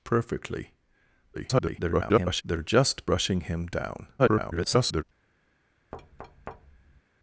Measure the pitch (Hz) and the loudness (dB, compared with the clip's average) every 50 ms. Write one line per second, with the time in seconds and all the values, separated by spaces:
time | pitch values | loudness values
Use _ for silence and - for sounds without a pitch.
0 | _ - 117 117 117 - - - - - - - - - _ _ _ _ _ _ | _ 0 0 0 0 -2 -6 -8 -6 -8 -8 -8 -10 -12 _ _ _ _ _ _
1 | _ _ _ _ _ _ - - 104 - 127 131 - 135 - - - 82 85 85 | _ _ _ _ _ _ -12 -12 -4 0 0 2 2 0 -4 -2 -2 0 0 0
2 | 90 - 101 117 90 87 92 - - - 87 82 80 - - 127 135 - - - | 2 4 4 4 4 2 -2 -4 -4 -4 -4 -4 -2 4 4 4 4 4 0 -4
3 | - - 87 87 - - 95 90 - - 85 85 85 87 - 78 - - - - | 0 0 0 0 2 0 0 -2 -2 -4 -6 -6 -6 -4 -4 -4 -4 -4 -10 -12
4 | - - _ - 131 120 110 - - - - 85 - - - 123 123 - - 80 | -14 -18 _ 2 4 4 4 2 0 -2 -4 -4 -4 2 2 2 2 2 -2 -4
5 | - _ _ _ _ _ _ _ _ _ _ _ _ _ _ _ _ _ - - | -4 _ _ _ _ _ _ _ _ _ _ _ _ _ _ _ _ _ -16 -16
6 | - - - - - - - - - - - - - - - - _ - - - | -16 -20 -20 -20 -20 -20 -20 -16 -16 -16 -16 -16 -20 -20 -20 -20 _ -20 -20 -20
7 | _ _ _ _ | _ _ _ _